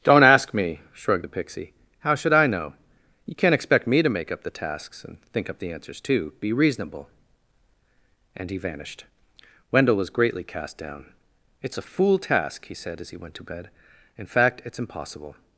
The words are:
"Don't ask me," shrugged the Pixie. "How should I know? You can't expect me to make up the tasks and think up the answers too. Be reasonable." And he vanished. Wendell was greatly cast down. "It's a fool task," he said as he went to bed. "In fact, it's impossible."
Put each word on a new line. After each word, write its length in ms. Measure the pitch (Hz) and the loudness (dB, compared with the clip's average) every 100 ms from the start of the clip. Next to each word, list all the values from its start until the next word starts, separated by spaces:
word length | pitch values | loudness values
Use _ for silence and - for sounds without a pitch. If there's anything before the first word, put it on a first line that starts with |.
"Don't 200 | - 143 | 8 8
ask 280 | 131 135 - | 10 8 4
me," 280 | 107 90 78 - | -2 -2 -6 -16
shrugged 320 | - - 92 | -8 -2 -2
the 120 | - | -2
Pixie. 380 | 95 85 - 87 _ _ _ | -8 -8 -12 -14 _ _ _
"How 140 | 147 | -2
should 180 | 139 160 | 0 4
I 140 | 156 147 | 4 4
know? 280 | 92 76 - _ _ _ _ | 0 -6 -12 _ _ _ _
You 100 | - | -16
can't 200 | 170 185 | 0 2
expect 320 | 160 - 131 - | 2 4 2 4
me 140 | 139 | 2
to 80 | 160 | 2
make 220 | 95 - | -2 -6
up 120 | 85 | -8
the 80 | - | -8
tasks 520 | - 80 78 - - | -8 -8 -8 -12 -18
and 180 | 82 82 _ | -18 -20 _
think 160 | 117 95 | -6 -6
up 100 | - | -8
the 140 | 90 | -10
answers 280 | 80 - 71 | -10 -14 -12
too. 320 | - 127 78 _ | -2 -2 -2 _
Be 140 | 107 | -4
reasonable." 560 | 120 156 123 78 73 69 _ _ _ _ _ _ _ _ _ _ _ _ | 0 0 0 -10 -12 -16 _ _ _ _ _ _ _ _ _ _ _ _
And 140 | - 92 | -14 -10
he 80 | 95 | -8
vanished. 500 | 90 73 73 - - _ _ _ _ _ _ | -8 -10 -14 -16 -20 _ _ _ _ _ _
Wendell 260 | 127 127 101 | 2 4 2
was 120 | 92 | 0
greatly 360 | - 117 90 | 0 0 -2
cast 320 | 87 85 73 - | -10 -10 -10 -12
down. 360 | 78 71 - _ _ _ _ _ | -12 -14 -18 _ _ _ _ _
"It's 160 | 131 - | -10 -8
a 60 | |
fool 340 | - - 196 190 | -10 0 2 2
task," 500 | - 120 73 - - | 2 0 0 -10 -16
he 80 | |
said 260 | - - 82 | -12 -10 -10
as 80 | 87 | -12
he 80 | 87 | -14
went 180 | 85 | -14
to 80 | - | -16
bed. 280 | - 85 87 _ _ _ _ - | -12 -12 -12 _ _ _ _ -16
"In 100 | 101 | -4
fact, 340 | 123 123 123 | 2 2 0
it's 140 | 117 - | -14 -10
impossible." 560 | 120 82 71 - 73 - _ | -10 -10 -12 -14 -16 -18 _